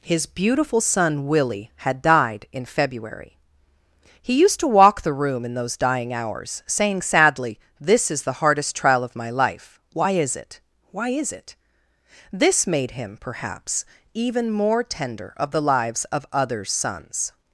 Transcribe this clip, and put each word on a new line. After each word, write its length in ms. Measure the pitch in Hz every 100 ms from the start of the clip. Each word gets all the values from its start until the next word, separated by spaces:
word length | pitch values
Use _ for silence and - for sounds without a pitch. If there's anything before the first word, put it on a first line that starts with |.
His 220 | - 170
beautiful 560 | - - 202 269 302 226
son 460 | - 196 170 147 139
Willie 420 | 156 127 101 107 _
had 240 | 135 131
died 460 | 160 160 120 104 -
in 140 | 131
February. 720 | 123 - 143 123 110 - - _ _ _ _ _ _ _ _ _
He 200 | - 254
used 200 | 392 -
to 80 | 311
walk 340 | 202 196 208
the 120 | 170
room 320 | 139 143 127
in 80 | 120
those 240 | 123 120 -
dying 340 | 127 127 120
hours, 520 | 120 113 - - -
saying 380 | - - 208 190
sadly, 560 | - 175 156 135 123 104 _ _
"This 300 | 147 240 -
is 140 | 147
the 180 | - 127
hardest 340 | 151 147 143
trial 280 | - 139 127
of 120 | 123
my 140 | 120 117
life; 500 | 123 123 87 - _ _
why 180 | 160 185
is 240 | 190 139
it? 240 | - - - _ _ _
why 160 | - 240
is 220 | 269 302
it?" 240 | 185 - - _ _ _ _ _ - -
This 340 | 185 320 -
made 260 | - 151 127
him, 260 | - 104 107
perhaps, 680 | - - 107 90 - - - _ _
even 380 | 220 240 240 233
more 320 | 214 208 226
tender 500 | 240 - 131 110 92
of 160 | - 143
the 100 | 160
lives 440 | 147 131 117 113
of 200 | - 143 -
others' 400 | 139 127 113 95
sons. 600 | - 127 90 - - - _ _